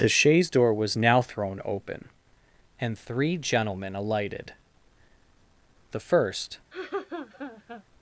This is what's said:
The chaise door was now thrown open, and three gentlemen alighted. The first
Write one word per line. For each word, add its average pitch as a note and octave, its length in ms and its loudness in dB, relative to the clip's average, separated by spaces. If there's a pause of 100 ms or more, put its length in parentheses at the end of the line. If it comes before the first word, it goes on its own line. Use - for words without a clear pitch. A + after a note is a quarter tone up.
The A#2 80 2
chaise E3 400 4
door A#2+ 240 4
was G#2+ 240 -2
now A#2 260 6
thrown G2 440 -6
open, - 420 -8 (720)
and A2+ 180 -4
three C#3 400 -2
gentlemen G2 600 -2
alighted. G#2 560 -4 (1400)
The - 80 -8
first - 640 -2 (1400)